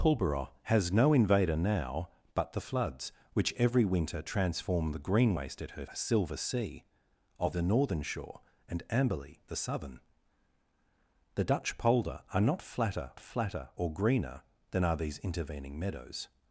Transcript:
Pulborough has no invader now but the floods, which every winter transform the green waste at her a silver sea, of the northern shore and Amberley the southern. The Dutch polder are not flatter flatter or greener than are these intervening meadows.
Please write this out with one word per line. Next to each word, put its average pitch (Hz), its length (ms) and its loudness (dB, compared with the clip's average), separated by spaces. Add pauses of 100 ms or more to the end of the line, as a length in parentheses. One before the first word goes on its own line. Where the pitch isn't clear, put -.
Pulborough 82 480 2 (140)
has 98 280 2
no 123 220 6
invader 98 420 6
now 82 540 0 (240)
but 82 200 -2
the - 140 -6
floods, 101 440 -4 (220)
which 98 200 0
every 120 320 4
winter 85 380 0
transform 85 680 0
the 73 120 -8
green 107 300 4
waste 71 280 -6
at 76 160 -10
her 73 100 -6
a - 80 -16
silver 95 400 0
sea, 92 480 -6 (560)
of 85 160 0
the 85 140 0
northern 95 400 2
shore - 380 -10 (260)
and 87 240 -4
Amberley 85 560 -2
the 82 80 -6
southern. 73 460 -8 (1300)
The 98 100 0
Dutch - 360 -2
polder 117 420 2 (100)
are 101 140 4
not 170 160 0
flatter 90 580 -4
flatter 92 560 -6
or 85 180 -2
greener 80 520 0 (260)
than 90 140 2
are 82 120 2
these 76 280 -4
intervening 73 520 -6
meadows. 76 520 -8 (220)